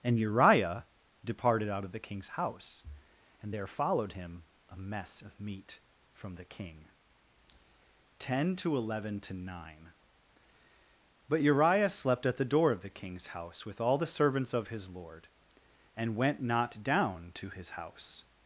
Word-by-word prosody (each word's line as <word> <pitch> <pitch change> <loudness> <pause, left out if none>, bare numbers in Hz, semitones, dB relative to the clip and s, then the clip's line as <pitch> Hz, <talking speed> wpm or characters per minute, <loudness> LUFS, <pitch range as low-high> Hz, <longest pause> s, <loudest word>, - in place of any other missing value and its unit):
And 120 -1 +3
Uriah 110 -1 +6 0.4
departed 115 -2 +1
out 100 -1 -3
of 95 - -12
the 110 - -8
king's 100 -3 -10
house, - - -6 0.5
and 105 0 -9
there 100 -3 -5
followed 95 0 0
him 85 -2 -12 0.3
a 90 - -18
mess 95 -1 -8
of - - -20
meat 100 -2 -10 0.3
from 90 - -13
the 90 +1 -15
king. 80 -5 -14 1.3
Ten 140 +8 0
to 170 -6 0
eleven 110 -3 -4
to 95 - -8
nine 85 -3 -12 1.4
But 155 0 +2
Uriah 165 +8 +6
slept 125 -7 0
at 125 - +2
the 135 - +1
door 155 +5 +5
of - - -2
the 100 - -11
king's 90 -2 -11
house 85 -1 -10
with 105 +1 -11
all 125 +4 +4
the 170 - -1
servants 140 -6 +2
of 115 -4 -1
his 105 -5 -8
lord, 85 -2 -15 0.7
and 115 -1 -3
went 135 +4 +2
not 120 -3 0
down 90 -4 +1
to 95 - -8
his 90 -3 -11
house. - - -10
105 Hz, 155 wpm, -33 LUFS, 95-125 Hz, 1.4 s, Uriah